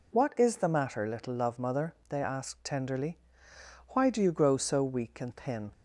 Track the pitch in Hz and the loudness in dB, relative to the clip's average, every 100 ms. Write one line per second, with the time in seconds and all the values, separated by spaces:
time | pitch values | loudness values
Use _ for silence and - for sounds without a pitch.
0 | _ 226 285 - 240 226 175 156 131 120 | _ 0 2 4 2 4 0 2 0 -2
1 | 107 113 - 123 120 117 123 131 160 _ | -4 -4 -6 0 -2 0 -2 -2 -4 _
2 | _ 143 127 135 - - - 139 131 131 | _ -4 -4 -4 -8 -12 -6 -4 -4 -4
3 | 147 175 _ _ - - - - - 262 | -4 -8 _ _ -20 -20 -20 -20 -4 2
4 | 262 226 190 160 143 135 - 139 135 127 | 2 4 2 6 4 4 2 0 0 -2
5 | 117 - 123 - - 117 104 - | -4 -8 -10 -8 -8 -6 -8 -12